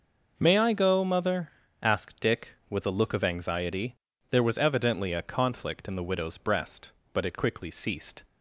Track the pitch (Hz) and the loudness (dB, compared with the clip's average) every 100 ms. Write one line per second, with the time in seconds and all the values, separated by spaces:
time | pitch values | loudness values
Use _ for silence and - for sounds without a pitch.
0 | _ _ _ _ 160 196 233 202 190 190 | _ _ _ _ 4 6 4 4 4 4
1 | 185 180 180 180 160 _ _ _ 110 104 | 2 0 0 -2 -4 _ _ _ 0 0
2 | - - 110 117 - - _ 98 104 95 | -2 -2 0 0 -4 -20 _ -2 0 0
3 | 110 104 95 87 87 87 87 92 120 - | 0 2 0 -2 -4 -2 -2 -4 -6 -10
4 | _ _ _ 127 117 110 147 135 120 92 | _ _ _ 2 2 2 2 2 0 0
5 | 98 87 - - 127 123 - 80 - 92 | -2 -2 -4 -2 -2 -2 -6 -6 -6 -6
6 | 87 90 82 - - 98 - - - _ | -4 -4 -4 -6 -2 0 -2 -14 -20 _
7 | _ 101 90 - 120 - 85 - - 80 | _ -4 -4 -2 -4 -4 -10 -6 -6 -6
8 | - - - _ | -10 -14 -20 _